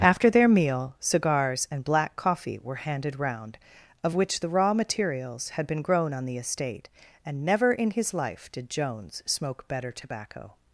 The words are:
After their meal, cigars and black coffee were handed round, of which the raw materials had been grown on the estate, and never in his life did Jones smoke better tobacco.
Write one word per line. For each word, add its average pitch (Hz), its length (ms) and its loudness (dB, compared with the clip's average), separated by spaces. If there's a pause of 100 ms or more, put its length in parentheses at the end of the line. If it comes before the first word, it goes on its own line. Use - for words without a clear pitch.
After 185 300 6
their 240 160 8
meal, 135 520 4
cigars 143 680 0
and 139 140 -6
black 156 320 0
coffee 165 420 -2
were 131 300 -10
handed 139 320 -4
round, 113 400 -6 (420)
of 165 140 -2
which 185 280 0
the 170 80 -4
raw 190 220 4
materials 143 800 -2
had 156 160 -4
been 156 160 -4
grown 160 320 2
on 131 120 -6
the 123 120 -4
estate, 123 500 -6 (380)
and 143 180 -6
never 214 300 4
in 226 160 2
his 214 260 0
life 131 380 -4
did 127 180 -10
Jones 113 560 -6
smoke - 440 -4
better 123 240 -6
tobacco. 104 600 -14 (200)